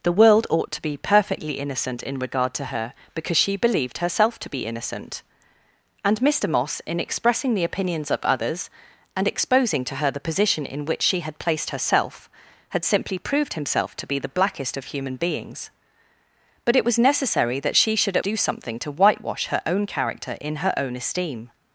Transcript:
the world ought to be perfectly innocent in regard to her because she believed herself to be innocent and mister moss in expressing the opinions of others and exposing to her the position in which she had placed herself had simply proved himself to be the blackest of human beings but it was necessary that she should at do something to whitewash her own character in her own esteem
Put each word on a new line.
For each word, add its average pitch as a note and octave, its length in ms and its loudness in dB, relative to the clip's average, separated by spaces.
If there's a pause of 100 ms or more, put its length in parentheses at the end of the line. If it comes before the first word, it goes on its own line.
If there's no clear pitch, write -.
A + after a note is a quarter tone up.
the F3 80 2
world G#3+ 380 8
ought - 220 0
to - 100 -8
be D3 160 -4
perfectly - 640 2
innocent C3 420 -4
in C#3 160 -6
regard B2+ 380 -2
to C#3+ 100 -4
her A#2 280 -4 (200)
because - 240 -2
she - 180 2
believed F#3 440 0
herself G#3+ 400 2
to - 100 -10
be C3 160 -4
innocent A2+ 560 -8 (840)
and G#3 160 2
mister C4+ 280 2
moss D3 400 0
in E3+ 120 -4
expressing A#3+ 540 0
the F#3+ 100 2
opinions E3+ 460 -2
of A#2+ 140 2
others B2+ 480 0 (440)
and G3 120 0
exposing A3 580 2
to C3+ 120 -6
her C#3+ 120 2
the C3 180 -4
position E3 380 0
in D3 200 -6
which D#3 180 -2
she - 160 0
had D3+ 180 -8
placed - 320 -2
herself - 640 -2 (380)
had E3+ 140 -2
simply - 360 -2
proved - 340 -2
himself C3 440 -2
to - 100 -12
be C#3 100 -2
the C3+ 160 -6
blackest F#3 420 0
of C3+ 100 -6
human C3+ 320 -4
beings D3 520 -4 (960)
but A#3+ 100 4
it C4+ 100 2
was A3+ 120 2
necessary A#3 640 2
that - 160 -2
she A3 200 4
should F#3 220 0
at - 80 0
do G#3+ 180 -2
something - 420 -4
to D3+ 120 -6
whitewash D#3 560 2
her C#3 200 0
own G3 180 0
character - 560 -4
in D3+ 240 -4
her F#3 140 2
own B2+ 180 -4
esteem B2 540 -4 (240)